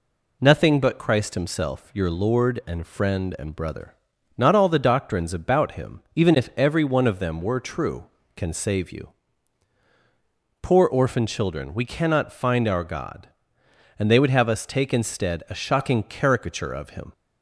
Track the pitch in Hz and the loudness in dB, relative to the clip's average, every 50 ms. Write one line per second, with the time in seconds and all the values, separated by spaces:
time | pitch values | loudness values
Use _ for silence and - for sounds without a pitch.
0 | _ _ _ _ _ _ _ _ 127 139 151 - - 160 147 139 131 127 - - | _ _ _ _ _ _ _ _ 6 6 6 8 6 4 4 4 2 0 0 -2
1 | - - 113 107 101 - - 95 87 85 - - 85 71 67 - - - _ 104 | -2 0 0 0 0 -2 -4 -6 -6 -4 -4 -4 -4 -4 -4 -10 -16 -10 _ -2
2 | 95 87 82 87 101 110 117 120 120 123 123 - - - 85 82 82 - - - | -2 -2 0 0 0 2 2 2 2 0 -2 -4 -8 -8 -8 -8 -8 -10 -4 -2
3 | 101 98 98 95 95 92 87 - 73 78 78 - 82 80 - - 50 - _ _ | 0 0 0 -2 -2 -4 -6 -8 -10 -10 -8 -6 -6 -6 -6 -10 -14 -18 _ _
4 | _ _ _ _ _ _ _ - 117 143 190 214 196 180 165 147 127 131 120 135 | _ _ _ _ _ _ _ 2 2 4 4 4 4 4 2 2 2 2 2 2
5 | - - - 90 85 82 92 85 80 - 127 151 139 - - - 65 50 - - | -2 -4 -4 -4 -2 -4 -6 -6 -2 0 0 0 0 -2 -6 -12 -14 -14 -16 -20
6 | _ _ _ 156 165 175 160 135 113 - - - 131 147 151 165 156 135 127 127 | _ _ _ 4 6 6 6 4 2 -2 -2 0 0 2 2 0 0 2 2 2
7 | 127 120 95 92 95 82 80 82 87 107 127 127 - - - - 156 101 65 60 | 2 2 0 0 -4 -4 -4 -4 -4 -4 -4 -4 -6 -8 -6 -4 -4 -4 -4 -6
8 | - _ _ _ _ _ _ - - 82 - - - 107 101 95 85 - - - | -12 _ _ _ _ _ _ -6 -6 -6 -6 -4 -2 -2 -2 -2 -2 -4 -10 -14
9 | - - _ _ _ _ _ _ _ _ _ _ _ _ _ _ _ _ _ _ | -16 -16 _ _ _ _ _ _ _ _ _ _ _ _ _ _ _ _ _ _
10 | _ _ _ _ _ _ _ _ _ _ _ _ - - 175 185 185 - - 127 | _ _ _ _ _ _ _ _ _ _ _ _ -2 4 4 4 4 4 4 2
11 | 131 127 - 123 113 - - - 107 95 80 76 67 67 82 110 123 - - - | 0 2 0 -2 -2 -2 -2 -2 -4 -2 -2 -6 -10 -6 -6 -6 -6 -6 -4 -4
12 | 165 160 156 147 - - - - - 123 123 123 117 107 95 87 85 82 90 71 | -2 0 0 0 -2 -4 -8 -4 -2 0 0 2 0 0 0 -2 -4 -6 -8 -10
13 | 60 50 - - - _ _ _ _ _ _ _ _ _ _ _ _ _ _ - | -8 -10 -14 -18 -20 _ _ _ _ _ _ _ _ _ _ _ _ _ _ -4
14 | 107 107 117 123 147 131 131 131 120 113 110 - - - - 135 139 - - 120 | 2 4 6 6 6 6 4 4 4 2 0 -4 -4 -4 -2 -2 -2 0 0 -2
15 | 110 - - - 101 87 85 82 - - - - - - 143 135 - - 131 110 | -2 -2 -6 -4 -4 -4 -4 -6 -8 -12 -12 -12 -4 -2 -2 -2 2 0 0 0
16 | 101 - - - - 139 127 - - 87 - - - 67 64 71 73 - - - | 0 -4 -6 -2 0 2 2 0 -2 -8 -8 -8 -8 -6 -8 -8 -10 -10 -14 -16
17 | - - _ _ _ _ _ _ | -16 -16 _ _ _ _ _ _